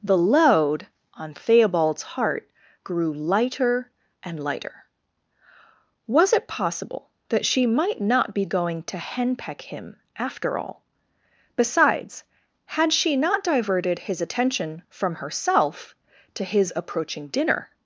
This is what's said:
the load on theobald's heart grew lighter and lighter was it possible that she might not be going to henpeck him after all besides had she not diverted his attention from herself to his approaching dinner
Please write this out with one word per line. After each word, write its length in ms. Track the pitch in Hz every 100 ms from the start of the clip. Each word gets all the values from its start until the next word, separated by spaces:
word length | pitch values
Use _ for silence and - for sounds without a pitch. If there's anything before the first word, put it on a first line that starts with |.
the 140 | 196 185
load 680 | 175 285 320 175 147 151 - _ _
on 180 | - 156
theobald's 680 | 151 - 233 214 175 156 151
heart 460 | - - 202 143 _ _ _ _
grew 300 | - 170 165
lighter 800 | 147 151 196 247 254 247 247 247 _ _ _
and 160 | 180 165
lighter 460 | 143 135 - - _ _ _ _ _ _ _ - _ _ _ _ -
was 260 | 262 381
it 140 | 440 -
possible 640 | - 180 - - - _ _ _
that 160 | -
she 200 | - -
might 360 | 240 240 370 -
not 320 | 202 254 -
be 120 | 208
going 380 | 180 185 175 170
to 140 | - 175
henpeck 640 | - - 247 254 - 147
him 360 | - - 87 - _ -
after 400 | 254 - 156 -
all 260 | - - _ _ _ _ _ _ _
besides 680 | - 240 - 285 160 - - _ _ _ _
had 280 | _ - 320
she 220 | - 330
not 280 | 277 311 415
diverted 560 | 370 269 208 185 180 175
his 220 | - 175
attention 600 | 170 - 254 - 160 160 _
from 260 | - 185
herself 800 | 165 151 - - 370 151 - - _ _ _ _
to 100 | -
his 280 | 190 208 180
approaching 520 | 165 - 165 160 156 143
dinner 420 | 254 320 - - _